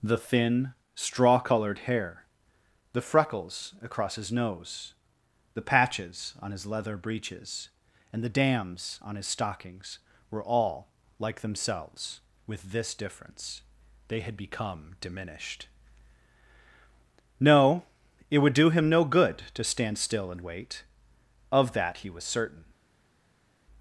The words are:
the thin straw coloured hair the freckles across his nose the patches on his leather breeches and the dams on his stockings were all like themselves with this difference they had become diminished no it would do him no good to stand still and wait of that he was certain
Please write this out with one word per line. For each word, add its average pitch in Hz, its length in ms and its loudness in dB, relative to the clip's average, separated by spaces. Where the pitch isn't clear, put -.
the 110 140 2
thin 120 540 0
straw 123 420 4
coloured 107 420 0
hair 107 460 -4
the 123 120 -2
freckles - 800 0
across 110 320 -4
his 101 160 -8
nose 110 640 -4
the 107 80 -6
patches 120 800 0
on 101 100 -8
his 95 140 -10
leather 107 320 -6
breeches 107 720 -8
and 113 120 -6
the 117 120 -6
dams 104 680 -2
on 104 140 -10
his 98 100 -10
stockings 98 720 -6
were 107 140 -8
all 104 460 0
like 110 220 -4
themselves - 800 -6
with 98 280 -10
this 113 200 -4
difference - 720 -12
they 110 120 -4
had 104 180 -8
become 92 540 -8
diminished 90 680 -12
no 147 460 8
it 147 100 4
would 143 140 6
do 156 160 8
him 160 220 4
no 165 120 6
good 147 420 2
to 120 80 -4
stand 110 340 -2
still 98 340 -2
and 87 100 -10
wait 87 420 -12
of 135 220 4
that 90 260 -2
he 98 120 -10
was 85 120 -14
certain 82 420 -4